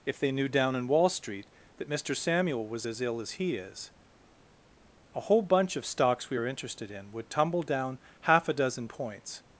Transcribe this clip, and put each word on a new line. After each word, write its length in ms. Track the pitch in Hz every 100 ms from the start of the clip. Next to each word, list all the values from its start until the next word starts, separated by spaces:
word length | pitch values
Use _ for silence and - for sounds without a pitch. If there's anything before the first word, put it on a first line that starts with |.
If 140 | - -
they 120 | 143
knew 160 | 135 135
down 280 | 139 131
in 120 | 131 123
Wall 220 | 151 180
Street 380 | - - 101 - - - -
that 120 | 139
Mister 260 | 147 -
Samuel 520 | 135 - 170 180 123 107
was 200 | 117 113
as 160 | 113
ill 180 | 123 117
as 120 | 104
he 240 | - 185 113
is, 360 | 95 - - - - _ - _ - _ _ _ - - - 131
a 60 |
whole 200 | - 220
bunch 340 | 180 185 190 139
of 100 | -
stocks 440 | - 131 123 -
we 80 |
are 120 | 127 120
interested 440 | 135 123 - 104
in 200 | 101 101
would 180 | 110 110
tumble 340 | 151 165 175
down 360 | 156 135 131 131 - -
half 280 | - 165 -
a 40 |
dozen 360 | 147 131 127 113
points. 540 | - 120 101 - - -